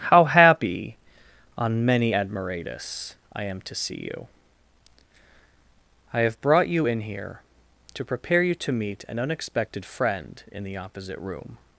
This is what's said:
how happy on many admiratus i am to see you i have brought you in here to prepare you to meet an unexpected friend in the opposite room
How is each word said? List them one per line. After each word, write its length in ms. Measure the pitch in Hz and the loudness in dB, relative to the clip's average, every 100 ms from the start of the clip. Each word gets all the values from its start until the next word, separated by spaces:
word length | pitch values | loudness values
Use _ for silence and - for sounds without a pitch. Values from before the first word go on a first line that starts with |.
| - | 8
how 160 | 175 | 8
happy 680 | 156 165 165 160 101 92 117 - - - - - _ - | 8 8 8 8 0 -4 -8 -14 -20 -20 -20 -20 _ -4
on 280 | 117 113 | 0 2
many 300 | 120 123 117 | 4 4 4
admiratus 1000 | 101 98 101 92 87 - 60 - - - - _ | 0 -2 -4 -6 -6 -8 -10 -12 -12 -14 -18 _
i 120 | - | -8
am 160 | 101 95 | -6 -6
to 100 | - | -8
see 340 | - - - 50 | -8 -8 -8 -8
you 200 | - - _ _ _ _ _ _ _ _ _ _ - _ _ _ _ _ _ _ | -10 -14 _ _ _ _ _ _ _ _ _ _ -20 _ _ _ _ _ _ _
i 80 | 120 | 0
have 200 | 113 113 | 0 0
brought 280 | 139 160 175 | 4 4 4
you 180 | 170 | 0
in 160 | 127 113 | 0 -2
here 400 | 107 101 98 - _ _ _ _ - | -6 -10 -10 -14 _ _ _ _ -20
to 100 | - | -12
prepare 380 | 127 123 - 175 | -6 -6 0 0
you 120 | 180 | 2
to 180 | 170 - | -2 -2
meet 320 | 120 104 98 - | -2 -4 -6 -8
an 120 | 117 | -6
unexpected 640 | 135 160 - 123 110 101 | -4 -6 -4 -4 -4 -8
friend 580 | 95 - 117 98 - 87 - | -12 -2 -2 -2 -10 -18 -16
in 140 | 98 | -12
the 120 | 98 95 | -8 -10
opposite 420 | 92 98 95 85 | -10 -12 -10 -10
room 400 | 95 80 - 117 _ | -8 -10 -12 -18 _